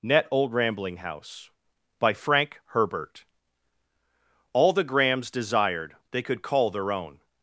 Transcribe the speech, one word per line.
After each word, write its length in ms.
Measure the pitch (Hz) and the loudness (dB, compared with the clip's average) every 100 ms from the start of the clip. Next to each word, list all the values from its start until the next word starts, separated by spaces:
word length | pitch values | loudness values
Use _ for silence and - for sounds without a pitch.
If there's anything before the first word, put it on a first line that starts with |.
net 240 | 113 139 - | 4 2 4
Old 200 | 135 139 | 0 0
Rambling 460 | 117 117 104 95 87 | 2 0 0 -6 -6
House 540 | 87 76 - - - _ _ _ _ _ | -10 -10 -14 -18 -20 _ _ _ _ _
By 160 | 113 | 0
FRANK 440 | 101 - 143 147 - _ | 0 2 2 2 -8 _
HERBERT 500 | 120 104 87 78 - _ _ _ _ _ _ _ _ _ _ _ _ _ | 0 0 -2 -10 -18 _ _ _ _ _ _ _ _ _ _ _ _ _
All 220 | 123 170 | 2 4
the 100 | 185 | 2
Grahams 460 | 151 135 135 131 120 | 0 2 2 0 -4
desired 680 | 127 107 113 101 85 80 - _ | -8 0 0 2 -2 -8 -16 _
they 100 | 123 | -8
could 220 | 120 127 | -6 -6
call 280 | - 139 113 | -2 0 0
their 220 | 98 98 | -2 -4
own 280 | 98 82 69 _ _ | -4 -6 -16 _ _